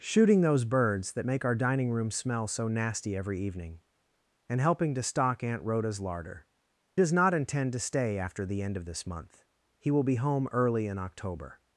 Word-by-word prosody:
Shooting 215 -3 +7
those 145 -7 +4
birds 110 -6 +1
that 120 -1 -5
make 130 +2 -1
our 120 -2 +1
dining 125 0 +1
room 115 -1 -1
smell 115 +1 -2
so 115 +2 -2
nasty 110 -2 -2
every 95 -1 -4
evening, 85 -4 -8 0.7
and 125 +2 0
helping 165 -1 +2
to 130 - -3
stock 125 +1 +1
Aunt 115 -1 -3
Rhoda's 110 -2 -2
larder.'' 90 -2 -8 0.5
Does 180 -3 +4
not 180 +2 +6
intend 140 -4 -1
to 125 - -3
stay 120 -7 -1
after 95 +2 -5
the 100 +1 -4
end 100 0 -4
of 85 -3 -7
this 85 -2 -7
month. 85 -3 -12 0.3
He 145 - -1
will 145 0 +4
be 135 -1 +2
home 135 +1 0
early 115 -3 +2
in 100 -1 -5
October.' 95 -2 -9
115 Hz, 195 wpm, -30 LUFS, 100-130 Hz, 0.7 s, Shooting